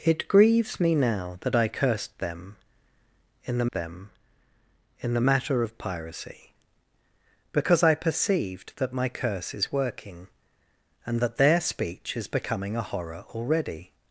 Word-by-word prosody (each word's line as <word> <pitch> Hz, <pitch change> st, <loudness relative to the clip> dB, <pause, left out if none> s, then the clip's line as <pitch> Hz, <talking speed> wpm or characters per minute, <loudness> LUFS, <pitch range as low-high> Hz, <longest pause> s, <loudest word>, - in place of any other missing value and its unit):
It 165 Hz, 0 st, +2 dB
grieves 220 Hz, +3 st, +6 dB
me 165 Hz, -2 st, +3 dB
now 100 Hz, -10 st, 0 dB
that 130 Hz, -1 st, -1 dB
I 115 Hz, -1 st, +4 dB
cursed 115 Hz, 0 st, -1 dB
them 85 Hz, +4 st, -8 dB, 0.9 s
(in 120 Hz, 0 st, -3 dB
the 120 Hz, 0 st, 0 dB
them 85 Hz, +4 st, -7 dB, 0.9 s
in 120 Hz, 0 st, -2 dB
the 120 Hz, +2 st, +2 dB
matter 135 Hz, -2 st, +2 dB
of 115 Hz, -1 st, -4 dB
piracy), 80 Hz, -5 st, -9 dB, 1.0 s
because 175 Hz, -1 st, +3 dB
I 160 Hz, -2 st, +7 dB
perceived 160 Hz, -, -1 dB
that 130 Hz, -1 st, -2 dB
my 130 Hz, 0 st, -1 dB
curse 105 Hz, -8 st, -4 dB
is 100 Hz, -, -1 dB
working 100 Hz, -9 st, -4 dB, 0.8 s
and 120 Hz, -1 st, -1 dB
that 115 Hz, -1 st, -1 dB
their 150 Hz, +5 st, +7 dB
speech 125 Hz, -, -4 dB
is -, -, -4 dB
becoming 100 Hz, +3 st, -3 dB
a 115 Hz, -, -1 dB
horror 85 Hz, -5 st, -7 dB
already. 115 Hz, -, -3 dB
120 Hz, 140 wpm, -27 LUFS, 95-140 Hz, 1.0 s, I